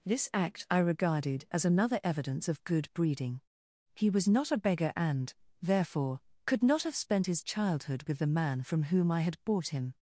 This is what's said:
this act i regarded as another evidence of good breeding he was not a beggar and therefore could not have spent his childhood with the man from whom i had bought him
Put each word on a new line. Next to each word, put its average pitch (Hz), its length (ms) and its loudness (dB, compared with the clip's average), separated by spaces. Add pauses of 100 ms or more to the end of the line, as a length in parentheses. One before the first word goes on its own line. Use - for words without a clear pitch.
this 220 300 -2
act 185 380 -2
i 180 80 4
regarded 156 720 0
as 165 120 -2
another 196 400 2
evidence 147 440 -2
of 160 160 -4
good 160 320 -2
breeding 135 460 -2 (540)
he 214 140 2
was 190 180 2
not 240 240 2
a 294 60 2
beggar 175 380 0
and 139 380 -2 (280)
therefore 165 600 0 (260)
could 254 160 2
not 285 200 4
have 311 120 -4
spent 196 320 0
his 175 180 -2
childhood 160 600 -2
with 147 140 -4
the 156 80 0
man 147 360 0
from 156 220 0
whom 175 280 2
i 165 80 0
had 165 240 0
bought 202 240 0
him 127 260 -4 (240)